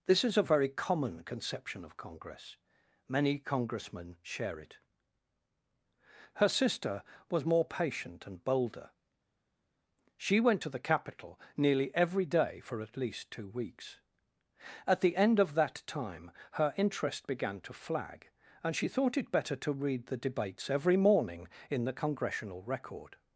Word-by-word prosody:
This 185 +4 +6
is 240 -5 +1
a 210 - +7
very 150 -5 +4
common 135 - -2
conception 85 - -6
of - - -20
Congress; - - -14 0.5
many 140 +2 +2
Congressmen 110 -10 -5
share - - -5
it. - - -19 1.6
Her - - +5
sister 100 0 +1 0.3
was 170 -4 0
more 165 0 +5
patient 135 - -4
and 95 -3 -13
bolder. 130 -4 -1 1.3
She 200 +3 +4
went 230 -4 +4
to 155 - -4
the 130 -2 -6
Capitol - - -2 0.2
nearly 140 -2 +3
every 175 +2 +3
day 170 -3 +1
for 120 -4 -7
at 110 +2 -11
least 125 -5 -5
two 110 - -10
weeks. 115 +4 -9 0.9
At 190 - +4
the 180 -1 +4
end 210 +3 +6
of 195 -7 +4
that 155 -4 +1
time 90 - -7 0.2
her 150 -2 +1
interest 195 -8 -1
began 100 -7 -3
to - - -12
flag, - - -7 0.3
and 165 -1 -1
she - - +1
thought 260 0 +1
it 270 - -4
better 145 - +1
to 145 +3 -2
read 135 -3 -3
the 130 +1 -3
debates 105 -3 -5
every 150 +7 +4
morning 190 - +4 0.2
in 125 -5 0
the 130 -1 -4
Congressional 120 - -3
Record. - - -8
140 Hz, 150 wpm, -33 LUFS, 115-170 Hz, 1.6 s, a